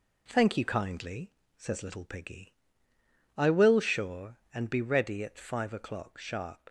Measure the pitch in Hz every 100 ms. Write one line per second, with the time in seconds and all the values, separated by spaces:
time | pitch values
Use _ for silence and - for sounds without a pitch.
0 | _ _ - 254 220 - 117 117 98 87
1 | 90 101 185 _ _ _ - 104 95 92
2 | 87 90 82 85 95 _ _ _ _ _
3 | _ _ _ - 147 170 214 226 - -
4 | 95 90 101 120 _ 120 117 127 117 139
5 | 117 101 107 - - 123 110 107 - 98
6 | - - - 110 85 - -